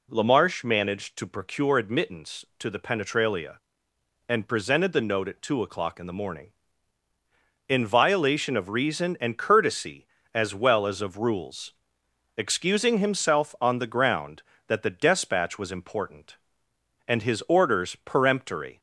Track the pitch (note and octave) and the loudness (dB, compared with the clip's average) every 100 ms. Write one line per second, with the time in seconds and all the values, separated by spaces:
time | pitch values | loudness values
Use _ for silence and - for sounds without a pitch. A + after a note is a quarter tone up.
0 | _ A2+ A2 C3+ F3 - A#2+ G#2+ G2+ G2+ | _ 0 6 6 6 0 0 0 0 -4
1 | - - G2+ G#2 - - C#3+ C3+ G2+ C3 | -8 -12 -10 -10 -10 -4 2 2 0 -4
2 | - E2+ D2+ - - _ A#2+ G2 - A2+ | -4 -8 -14 -16 -18 _ -10 -8 -6 -6
3 | G2+ A#2 A2 F#2+ C#2+ - _ _ _ _ | -2 0 0 -2 -8 -16 _ _ _ _
4 | _ _ - A#2 G#2 A2+ G2 D3 F#3 D#3 | _ _ -4 -4 -2 -4 0 0 2 0
5 | A2 G2 F#2+ - - C#3 F#2+ - E2 - | -2 -4 -4 -10 -4 -4 -4 -4 -6 -6
6 | F2 F#2 G2+ D#2 D2+ _ _ _ _ _ | -10 -8 -8 -8 -16 _ _ _ _ _
7 | _ _ _ _ _ _ - C3 A2 A#2+ | _ _ _ _ _ _ 0 0 4 6
8 | D3+ G3 C#3 D3 - A#2+ F2+ A2 D3 D3+ | 6 4 2 0 0 -2 -2 -2 -2 -2
9 | F3 F3 A#2 A#2 - G#3+ D3+ - E2+ C#2 | -4 -2 -4 -4 4 4 4 -4 -10 -14
10 | _ _ _ A2+ G#2+ G2 B2+ A2 G2+ F#2+ | _ _ _ -2 -2 2 4 4 2 -4
11 | G2+ F2+ A#2 G2+ C2+ - - _ _ _ | -8 -2 -2 -2 -6 -14 -16 _ _ _
12 | _ _ _ - G#2+ - E3+ G#3 A#3+ A3+ | _ _ _ -10 -4 -2 0 2 2 2
13 | G#3 G3 - D3 D3+ - B2 B2 A#2+ A#2+ | 0 0 2 2 0 0 0 0 -2 0
14 | C3 F#2 D2 D#2 _ _ _ A2 G#2+ F2+ | 2 0 -6 -16 _ _ _ -2 -2 2
15 | D3+ F#3 - F#2 E2+ - F#2 F#2 - G#2+ | 4 4 0 -2 -2 -4 -8 -8 -8 -6
16 | F#2 D2+ - - _ _ _ _ _ _ | -6 -10 -20 -20 _ _ _ _ _ _
17 | - A#2 G#2+ A2 - F3 E3+ G2+ F2+ - | -2 -2 0 -2 2 4 4 2 -2 -10
18 | - C#3+ C3 C3 - E2+ C2+ A#1+ | -2 2 4 2 -4 -8 -8 -14